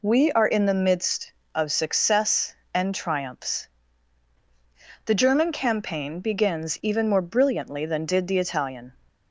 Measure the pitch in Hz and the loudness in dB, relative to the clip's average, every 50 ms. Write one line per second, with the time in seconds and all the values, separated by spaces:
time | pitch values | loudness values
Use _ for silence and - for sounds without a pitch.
0 | - 202 233 254 285 320 - 226 220 - - 208 202 196 196 190 185 185 185 180 | 2 4 4 4 4 4 4 2 2 4 2 2 2 2 2 2 2 2 2 2
1 | - - - - - - _ _ _ _ _ 160 156 147 - - 160 156 - - | 0 -4 -4 -6 -8 -14 _ _ _ _ _ -4 -2 -2 -2 -4 -2 -2 -2 -2
2 | - - 214 208 214 208 - - - - - _ _ _ - 185 185 196 196 - | 0 2 2 2 2 0 -2 -2 -2 -6 -10 _ _ _ -4 -2 -2 -2 -4 -4
3 | - 175 151 139 139 127 123 _ - - - - - _ _ _ _ _ _ _ | -4 -4 -4 -2 -4 -6 -10 _ -8 -8 -6 -8 -8 _ _ _ _ _ _ _
4 | _ _ _ _ _ _ _ _ _ _ _ _ _ _ _ _ - - - _ | _ _ _ _ _ _ _ _ _ _ _ _ _ _ _ _ -20 -20 -20 _
5 | _ - 220 185 254 262 269 294 320 339 302 - - 247 220 214 208 - 175 151 | _ 0 2 4 4 4 4 4 2 0 -2 0 0 0 0 0 -2 -6 -6 -6
6 | 139 143 156 180 190 226 208 190 214 196 170 160 160 160 - - - 220 202 226 | -6 -6 -8 -4 -4 -4 0 2 2 2 2 -2 -4 -6 -6 -4 -2 -2 0 0
7 | 220 214 202 190 175 170 - 240 277 285 233 160 135 123 143 143 151 160 160 156 | 2 2 2 2 0 2 2 2 2 2 2 -2 -4 -6 -6 -6 -2 -2 -2 -2
8 | 160 156 185 185 180 175 190 185 180 - - 156 143 135 131 123 123 127 - _ | 0 0 0 0 0 2 0 0 0 0 -2 -2 -2 -2 -6 -10 -14 -16 -20 _
9 | _ _ _ _ _ _ | _ _ _ _ _ _